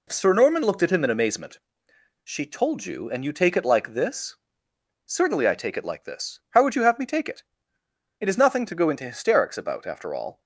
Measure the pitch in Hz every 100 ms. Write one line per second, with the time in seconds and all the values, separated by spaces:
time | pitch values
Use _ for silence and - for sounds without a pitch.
0 | _ - 190 190 269 330 233 185 175 185
1 | 135 113 113 - 76 - _ _ _ _
2 | _ _ - - 143 - 285 277 185 65
3 | 98 123 135 147 180 180 123 113 107 113
4 | 185 - - - _ _ _ _ _ _
5 | _ - 359 180 110 95 110 101 82 80
6 | - 65 - - _ 233 277 254 233 233
7 | 254 311 - - _ _ _ _ _ _
8 | _ _ 190 190 269 254 233 165 165 139
9 | 127 - - 196 90 - 80 60 90 76
10 | 85 69 55 -